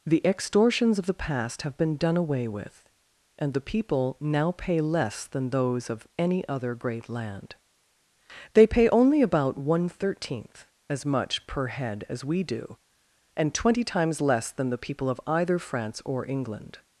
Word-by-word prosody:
The 160 0 +2
extortions 220 +4 +4
of 200 - -2
the 190 - 0
past 125 -9 -4
have 145 -4 -7
been 160 -2 +1
done 165 +3 +1
away 145 -9 -1
with, 105 -3 -11 0.5
and 145 -3 -3
the 140 - -1
people 135 - -2
now 150 +3 +1
pay 180 -2 -1
less 155 +1 -1
than 130 -3 -4
those 125 -3 -1
of 115 0 -9
any 180 +2 0
other 130 -3 -4
great 115 -1 -6
land. 110 -4 -9 1.0
They 220 0 +12
pay 230 0 +5
only 260 +7 +6
about 155 - +2
one 165 +5 +1
thirteenth 175 - -6 0.2
as 140 -1 -4
much 135 -4 -1
per 135 -2 -4
head 115 -4 -6
as 125 - -7
we 165 +6 0
do, 115 -11 -7 0.6
and 155 -2 +1
twenty 235 +1 +3
times 165 -8 0
less 130 -6 +2
than 130 -2 -3
the 125 - -2
people 135 +1 -6
of 130 - -2
either 175 +3 +2
France 115 -8 -6
or 130 -3 -4
England. 130 -5 -7
145 Hz, 170 wpm, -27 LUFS, 125-175 Hz, 1.0 s, They